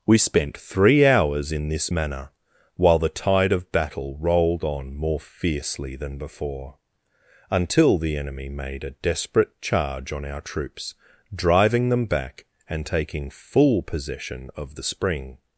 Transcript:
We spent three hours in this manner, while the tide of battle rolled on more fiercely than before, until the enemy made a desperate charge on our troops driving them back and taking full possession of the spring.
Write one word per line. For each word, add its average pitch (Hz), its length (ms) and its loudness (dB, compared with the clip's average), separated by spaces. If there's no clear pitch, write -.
We 113 120 6
spent 76 400 0
three 131 480 4
hours 76 460 2
in 76 180 -4
this 80 240 -2
manner, 71 400 -4
while 85 220 6
the 80 100 0
tide 95 420 2
of 90 220 -2
battle 71 480 -4
rolled 85 420 2
on 69 320 -6
more 78 240 -2
fiercely 71 800 -6
than 69 200 -8
before, 69 600 -8
until 98 480 4
the 78 180 -2
enemy 69 320 -8
made 67 360 -8
a 67 60 -8
desperate - 680 -2
charge 69 520 -2
on 71 120 -6
our 71 160 -8
troops - 540 -8
driving 104 540 4
them 123 160 2
back 67 400 -4
and 78 160 -4
taking 78 460 -4
full 131 520 2
possession 67 720 -8
of 71 200 -12
the - 80 -12
spring. 67 560 -4